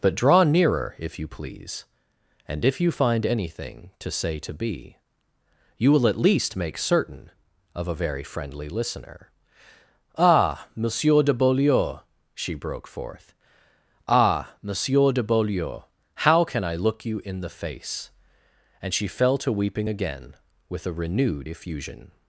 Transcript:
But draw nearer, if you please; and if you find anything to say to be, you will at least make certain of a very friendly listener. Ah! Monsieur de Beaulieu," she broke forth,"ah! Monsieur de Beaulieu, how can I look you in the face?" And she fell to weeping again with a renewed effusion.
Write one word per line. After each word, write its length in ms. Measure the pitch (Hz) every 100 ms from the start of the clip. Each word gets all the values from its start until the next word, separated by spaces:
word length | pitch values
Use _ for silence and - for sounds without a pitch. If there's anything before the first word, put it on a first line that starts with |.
But 140 | 98
draw 280 | 87 127 180
nearer, 520 | 165 160 160 76 55 -
if 220 | 80 -
you 80 | 76
please; 580 | - 73 - 85 - - _ _ _ _ _ -
and 180 | 76
if 160 | 120 -
you 100 | 175
find 360 | - 127 117 -
anything 680 | 120 85 - 67 55 95 _
to 100 | 87
say 300 | - 85 78
to 140 | -
be, 420 | 78 113 73 - _ _ _ _ _ _ _ _ _
you 160 | 123
will 160 | 147 120
at 100 | 104
least 380 | 160 170 - 95
make 220 | 85 -
certain 520 | - 170 90 69 - _ _ _ _ -
of 100 | 87
a 80 |
very 300 | 78 82 69
friendly 460 | 71 - 71 71 73
listener. 600 | 98 120 - - - - _ _ _ - _ _ _ _ -
Ah! 500 | 175 151 85 78 -
Monsieur 480 | - 113 - 151 151
de 120 | 139
Beaulieu," 680 | 120 127 131 143 123 80 67 _ _ _
she 200 | - -
broke 340 | 76 80 65 -
forth,"ah! 1700 | - 60 - _ _ _ _ _ _ _ _ - 123 110 78 - _
Monsieur 500 | 101 95 - 135 139
de 100 | 127
Beaulieu, 600 | 110 113 107 95 76 58 - _ _ - 151
how 200 | 165 170
can 180 | 117
I 120 | 90 85
look 280 | 107 -
you 160 | 117 107 98
in 160 | 95
the 80 | 87
face?" 600 | - 85 64 - - - _ _ _ _ _ _ _
And 120 | 95
she 140 | - 98
fell 280 | - 127 139
to 120 | -
weeping 380 | 101 101 107 107
again 480 | 104 90 67 64 - _ _ _
with 160 | 87
a 80 | 92
renewed 560 | 82 82 98 131 71 73
effusion. 640 | 82 87 76 69 55 - _